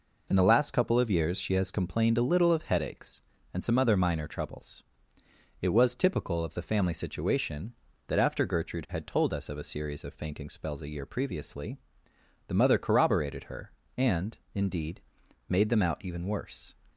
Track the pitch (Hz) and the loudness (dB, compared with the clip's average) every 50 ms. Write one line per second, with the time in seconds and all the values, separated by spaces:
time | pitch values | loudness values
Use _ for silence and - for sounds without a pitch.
0 | _ _ _ _ _ _ 98 95 92 98 113 131 147 - - 127 117 - 117 120 | _ _ _ _ _ _ 4 6 6 6 6 4 4 0 0 0 2 2 2 2
1 | 123 110 98 85 80 80 92 - - - 95 92 95 - - 104 92 90 - 117 | 2 2 2 2 2 2 0 -2 -2 0 0 2 2 0 0 -2 -2 -2 0 0
2 | 113 113 117 120 123 131 170 180 175 170 170 156 - - 95 85 73 - - _ | 2 2 2 2 2 2 2 2 4 2 2 0 0 0 0 0 0 -4 -8 _
3 | - - - - _ _ _ _ _ _ - 92 - - 117 127 131 117 104 92 | -12 -12 -12 -12 _ _ _ _ _ _ -6 -4 0 2 2 2 4 4 4 4
4 | 90 87 85 80 78 76 - - 78 - - - - - - - _ _ _ _ | 4 2 2 0 -4 -6 -4 -6 -6 -6 -6 -14 -14 -16 -18 -18 _ _ _ _
5 | _ _ _ _ _ _ _ _ _ _ _ - - 92 85 113 123 120 - - | _ _ _ _ _ _ _ _ _ _ _ -2 0 2 4 4 4 4 2 2
6 | - 185 180 107 - - 87 85 82 80 - 87 - - 110 104 95 87 82 - | 2 2 2 0 -2 -2 -2 -2 -2 -4 -4 -6 -4 0 0 2 2 2 0 -2
7 | - 78 - - 80 92 123 135 - - 76 73 85 117 - _ _ - _ _ | -4 -6 -6 -2 0 0 0 0 -2 -6 -6 -8 -8 -10 -12 _ _ -20 _ _
8 | _ - 82 92 117 147 - - 127 90 92 85 82 - - 85 78 _ 90 80 | _ -2 0 2 2 2 0 -2 -2 0 0 -2 -2 -2 -6 -8 -6 _ -6 -6
9 | 76 - - 156 165 117 - 73 - - 76 76 73 - - 76 76 73 73 71 | -6 -2 -2 0 0 0 -2 -4 -4 -6 -6 -6 -6 -6 -4 -4 -4 -4 -4 -6
10 | - 73 - - 78 78 76 - 73 73 - - - 78 73 71 76 73 76 73 | -8 -10 -8 -8 -8 -8 -6 -6 -8 -8 -8 -6 -6 -6 -6 -6 -6 -8 -6 -8
11 | 69 - - 127 139 131 90 76 71 - - 73 73 95 139 - _ _ _ _ | -8 -6 -4 -4 -4 -4 -4 -6 -6 -6 -6 -6 -8 -8 -8 -10 _ _ _ _
12 | _ _ _ _ _ _ _ _ _ - 90 95 123 135 123 101 - - 107 120 | _ _ _ _ _ _ _ _ _ -2 2 2 4 4 4 2 2 2 4 4
13 | 151 156 113 85 73 71 73 71 - - 64 58 104 - - _ _ _ _ - | 4 4 2 2 0 -2 -4 -8 -10 -10 -12 -12 -12 -14 -20 _ _ _ _ 0
14 | 131 123 92 82 90 110 - _ _ _ _ 101 98 95 90 85 78 76 92 - | 2 2 2 2 0 -4 -6 _ _ _ _ -2 -2 0 0 -2 -4 -4 -8 -10
15 | _ _ _ _ _ _ - _ _ _ 92 92 107 107 233 214 92 87 76 - | _ _ _ _ _ _ -20 _ _ _ 2 2 2 2 2 2 2 2 0 -2
16 | - 92 85 87 87 98 104 87 - - - - - - - _ _ - _ | -6 -6 -6 -4 -4 -4 -4 -4 -6 -6 -8 -10 -10 -10 -14 _ _ -20 _